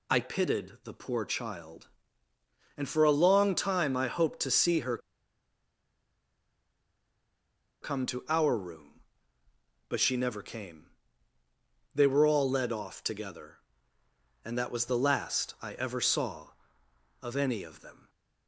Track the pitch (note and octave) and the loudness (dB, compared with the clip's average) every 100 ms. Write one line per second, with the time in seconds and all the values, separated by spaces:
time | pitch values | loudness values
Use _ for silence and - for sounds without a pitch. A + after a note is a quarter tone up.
0 | _ C3 - - F3 A2 F2+ G#2+ - G2 | _ 0 0 -2 0 0 -2 -14 -14 -12
1 | - B2 G#2 - A#2 F2+ D#2+ E2 - _ | -4 -4 -2 -4 -6 -8 -12 -18 -20 _
2 | _ _ _ _ _ _ _ - C#3+ D#3 | _ _ _ _ _ _ _ -8 -2 4
3 | D#3 C#3+ F3 G3 G3+ F#3 F#3+ F#3 D3+ B2+ | 6 8 6 6 4 2 0 0 0 0
4 | B2+ - E3 - C3+ - F3 E3 B2 A#2+ | -2 2 0 0 0 2 2 0 0 -6
5 | _ _ _ _ _ _ _ _ _ _ | _ _ _ _ _ _ _ _ _ _
6 | _ _ _ _ _ _ _ _ _ _ | _ _ _ _ _ _ _ _ _ _
7 | _ _ _ _ _ _ _ _ - C#3 | _ _ _ _ _ _ _ _ -6 -4
8 | B2+ B2+ - D#3+ D#3 A#2 F2+ D#2+ D2 D2 | -2 -6 -2 0 2 0 -4 -12 -18 -20
9 | - _ _ _ _ _ _ _ _ A#2 | -20 _ _ _ _ _ _ _ _ -2
10 | - B2+ B2+ G#2+ - A2+ F#2+ D#2 - _ | 0 0 -2 -4 -10 -10 -10 -14 -20 _
11 | _ _ _ _ _ _ _ _ _ C#3+ | _ _ _ _ _ _ _ _ _ 2
12 | C#3 C#3 D3+ D3+ C3+ C3 B2 A2 G2 - | 4 6 6 4 2 0 0 -4 -6 -8
13 | - G2+ G2+ E2 D2+ - _ _ _ _ | -8 -6 -8 -10 -16 -20 _ _ _ _
14 | _ _ _ _ A#2 A#2+ B2 A#2+ - B2 | _ _ _ _ -6 -4 -2 -4 -2 2
15 | C#3 C3 E2+ - - - A2 - B2 B2 | 4 2 0 -4 -6 -10 -12 -6 -4 -2
16 | - - A#2+ D#2+ D#2 _ _ _ _ _ | 0 0 -2 -6 -14 _ _ _ _ _
17 | _ _ B2 C3 C3+ A2 E2 F#2+ - - | _ _ -6 -2 0 -2 -6 -12 -20 -20
18 | - _ _ _ | -20 _ _ _